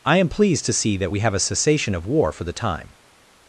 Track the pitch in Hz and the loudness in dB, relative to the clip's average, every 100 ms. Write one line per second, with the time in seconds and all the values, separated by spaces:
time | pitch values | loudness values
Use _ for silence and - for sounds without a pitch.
0 | 135 175 180 - 208 139 - 113 113 98 | 2 2 2 2 2 2 0 0 0 0
1 | 92 101 113 95 - 95 151 151 - 90 | -2 0 0 0 -2 0 2 2 0 -4
2 | 90 156 80 - 85 - 113 76 - - | 0 0 0 -2 -8 -4 -4 -4 -10 -20
3 | _ _ _ _ | _ _ _ _